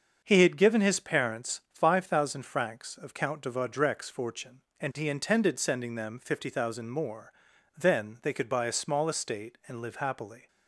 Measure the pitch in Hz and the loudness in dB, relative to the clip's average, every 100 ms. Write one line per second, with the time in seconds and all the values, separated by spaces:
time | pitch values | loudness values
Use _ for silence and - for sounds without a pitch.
0 | _ _ - 196 180 147 202 220 202 190 | _ _ 6 8 8 8 6 6 2 0
1 | - 156 120 110 - - _ - 165 185 | 0 0 0 -4 -8 -10 _ 2 2 2
2 | - 160 143 139 127 143 117 117 - - | 2 0 0 -6 -6 -4 -4 -8 -16 -14
3 | 147 - 143 151 135 123 123 123 143 113 | -16 -6 -6 -4 -6 -4 -4 0 0 0
4 | - - 117 - 123 127 _ _ 147 143 | -8 -6 -6 -8 -16 -18 _ _ -8 -4
5 | 151 143 - 226 196 135 - 127 120 117 | -4 -4 2 4 4 0 -2 -2 -4 -6
6 | 110 113 - 147 135 135 117 113 113 135 | -8 -10 -6 -4 -4 -4 -4 -4 -8 -6
7 | 139 110 - _ _ _ _ - 175 135 | -6 -8 -18 _ _ _ _ 0 2 2
8 | 107 117 147 135 120 127 120 - - 147 | -2 -6 -6 -2 -2 0 0 -2 -2 0
9 | 160 156 - 107 113 _ - 120 117 - | 0 -4 -6 -8 -8 _ -12 -10 -10 -4
10 | 139 - 104 117 _ _ | -6 -4 -10 -14 _ _